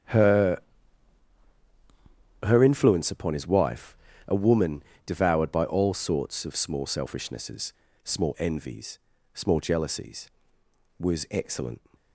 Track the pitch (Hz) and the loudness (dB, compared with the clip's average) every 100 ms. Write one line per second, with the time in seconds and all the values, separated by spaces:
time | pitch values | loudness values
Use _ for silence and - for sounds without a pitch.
0 | - 113 104 104 95 87 _ _ _ _ | 2 4 6 6 2 -2 _ _ _ _
1 | _ _ _ _ _ _ _ _ _ _ | _ _ _ _ _ _ _ _ _ _
2 | - _ _ _ 98 120 135 143 127 90 | -20 _ _ _ 2 6 6 6 4 4
3 | - - 87 76 78 98 69 58 - - | -2 -4 -4 -4 0 2 2 -4 -14 -20
4 | - - - 101 104 117 85 73 - _ | -20 -20 -4 0 4 4 2 -2 -14 _
5 | - 87 92 80 80 82 80 92 101 92 | -12 0 2 2 0 0 0 0 0 0
6 | - 78 65 - 80 - - 71 69 - | -2 -2 -2 -6 -6 -4 -4 -4 -4 -6
7 | 67 65 - 60 - 55 - _ _ _ | -6 -8 -10 -10 -12 -10 -12 _ _ _
8 | - - 80 - 85 78 65 55 - - | -8 -2 -2 -2 -4 -4 -8 -12 -14 -16
9 | _ _ _ - - 80 - 82 76 - | _ _ _ -6 0 0 2 -2 -2 -6
10 | - - - _ _ _ _ _ _ _ | -8 -16 -18 _ _ _ _ _ _ _
11 | 87 82 - 104 - - 64 57 _ _ | -2 -2 -2 -6 -6 -8 -8 -10 _ _
12 | _ | _